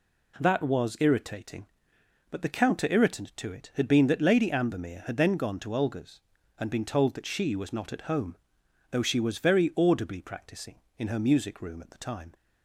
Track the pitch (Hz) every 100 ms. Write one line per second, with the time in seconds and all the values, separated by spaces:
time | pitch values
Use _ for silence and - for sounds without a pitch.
0 | _ _ _ - 156 190 143 131 120 -
1 | 151 123 - 104 - 90 101 _ _ _
2 | _ _ _ - - - 254 185 147 185
3 | 233 - 101 - 113 92 - - 131 143
4 | 135 160 156 233 208 135 120 95 87 87
5 | - 120 170 185 120 95 107 117 139 90
6 | - - _ _ _ _ 113 113 107 143
7 | 135 - - - 185 98 95 113 101 -
8 | - 160 92 - _ _ _ _ _ 123
9 | 117 123 113 110 170 190 165 - 175 151
10 | 101 95 - 98 - - - - _ _
11 | 107 113 113 143 101 - 92 82 - -
12 | - 104 82 _ _ _